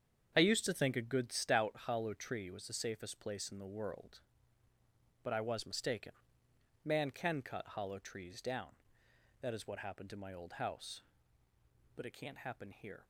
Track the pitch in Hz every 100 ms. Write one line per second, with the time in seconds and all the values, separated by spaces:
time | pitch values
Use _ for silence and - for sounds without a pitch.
0 | _ _ _ 160 185 226 - - 139 127
1 | 117 131 123 - - 120 110 - - 117
2 | 110 101 - 120 92 90 - - 120 110
3 | 107 - 110 104 - 98 98 104 104 50
4 | - - _ _ _ _ _ _ _ _
5 | _ _ 127 110 110 113 101 - 147 110
6 | - - _ _ _ _ _ _ 151 151
7 | 143 - 175 156 - 104 - - 98 98
8 | - 101 90 - 120 127 80 - - -
9 | - - - _ 131 110 - 101 101 90
10 | 95 101 95 92 87 - 117 80 - -
11 | - _ _ _ _ _ _ _ - -
12 | 120 - 139 - 127 123 101 - 107 87